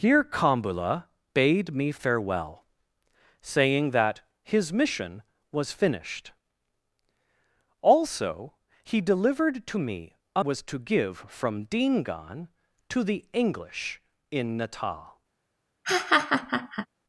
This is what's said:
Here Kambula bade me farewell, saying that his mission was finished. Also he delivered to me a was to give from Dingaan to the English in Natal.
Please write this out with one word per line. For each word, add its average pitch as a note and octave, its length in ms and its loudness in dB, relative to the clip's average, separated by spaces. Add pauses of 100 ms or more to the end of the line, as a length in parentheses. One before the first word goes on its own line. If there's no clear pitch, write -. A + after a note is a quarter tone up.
Here C4+ 220 6
Kambula A2 800 0 (300)
bade D3+ 400 2
me C#3+ 160 -2
farewell, F#2+ 720 -2 (760)
saying C#3 520 2
that A2 300 2 (220)
his F3+ 300 0
mission A2 480 -2 (300)
was D3 220 -4
finished. - 580 -2 (1500)
Also A#2+ 720 4 (280)
he - 160 -2
delivered A#3+ 680 0
to - 100 -6
me G2+ 380 -6 (200)
a F#3 80 2
was C#3+ 240 -2
to - 160 -8
give A#2 380 0
from G#2+ 480 -6
Dingaan E3 800 -4 (440)
to B3+ 120 0
the G3 300 -2
English E3 680 -4 (300)
in A#2 260 -2
Natal. G2 600 -6 (1900)